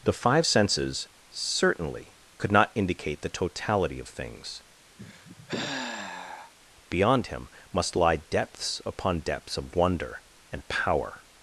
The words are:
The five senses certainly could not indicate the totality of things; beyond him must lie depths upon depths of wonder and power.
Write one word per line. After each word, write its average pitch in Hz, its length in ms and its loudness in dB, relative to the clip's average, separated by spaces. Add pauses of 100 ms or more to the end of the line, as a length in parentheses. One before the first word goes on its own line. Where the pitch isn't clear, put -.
The 104 100 4
five 143 340 4
senses 71 640 2 (200)
certainly - 840 -2 (220)
could - 140 -2
not 104 240 8
indicate 90 460 -2
the - 80 -6
totality 87 720 0
of 62 80 -12
things; - 560 -12 (2250)
beyond 104 380 2
him 64 200 -10 (240)
must - 240 0
lie 85 200 6
depths - 680 -4
upon 90 360 -2
depths - 360 -6
of 67 180 -8
wonder 85 480 0 (300)
and - 160 -12
power. - 560 -2 (200)